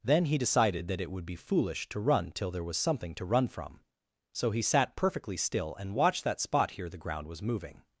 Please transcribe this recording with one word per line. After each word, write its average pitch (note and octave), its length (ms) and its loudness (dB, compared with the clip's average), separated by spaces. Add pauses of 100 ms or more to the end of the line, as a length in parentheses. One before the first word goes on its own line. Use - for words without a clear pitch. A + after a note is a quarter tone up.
Then D#3 220 4
he D3 120 2
decided F#2 500 4
that F#2 140 -2
it D#2+ 100 -4
would F2+ 140 -6
be F2 100 -6
foolish G#2 540 0
to G#2 100 -4
run G#2 320 2
till F#2 200 -2
there F2 120 -4
was E2 140 -4
something A2+ 380 -2
to G2 100 -6
run A#2+ 220 4
from. - 340 -10 (520)
So - 180 0
he A2+ 100 0
sat C3 340 2
perfectly C3+ 420 -2
still D#2+ 380 -2
and G2 180 -8
watched D#3 300 2
that - 180 -2
spot C#3 300 2
here F2 180 -8
the F2+ 80 -10
ground D#2 300 -6
was E2 140 -10
moving. G2 420 -4 (160)